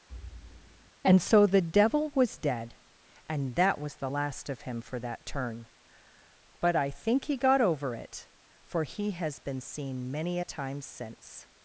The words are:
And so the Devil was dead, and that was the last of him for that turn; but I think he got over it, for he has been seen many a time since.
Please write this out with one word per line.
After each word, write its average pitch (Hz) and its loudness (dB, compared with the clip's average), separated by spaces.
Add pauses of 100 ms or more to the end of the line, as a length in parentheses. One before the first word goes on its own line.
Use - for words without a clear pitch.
(1040)
And 185 8
so 208 8
the 190 4
Devil 220 4
was 254 2
dead, 117 -4 (520)
and 135 -2
that 180 2
was 147 -8
the 135 -6
last 143 -4
of 135 -6
him 117 -6
for - -8
that 117 -8
turn; 117 -6 (920)
but 175 2
I 143 2
think 247 0
he 285 -2
got 269 4
over 143 0
it, - -12 (380)
for 165 -2
he 208 -4
has 165 -4
been 131 -6
seen 131 -6
many 175 -2
a 180 -2
time 139 -6
since. - -14 (160)